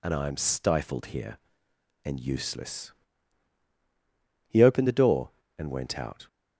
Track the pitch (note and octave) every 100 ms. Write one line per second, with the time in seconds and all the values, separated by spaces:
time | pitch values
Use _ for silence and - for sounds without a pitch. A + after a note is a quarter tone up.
0 | E2+ D#2 C#2+ C#2 - - G2+ D#2 C#2 B1+
1 | - B1 G#2 - _ _ _ _ _ _
2 | C#2+ C2+ B1+ C2 - - - - - _
3 | _ _ _ _ _ _ _ _ _ _
4 | _ _ _ _ _ A2+ B2 C3 B2+ B2
5 | B2+ C#2 B1 _ _ - D2+ C2+ B1+ -
6 | A#1 - - _ _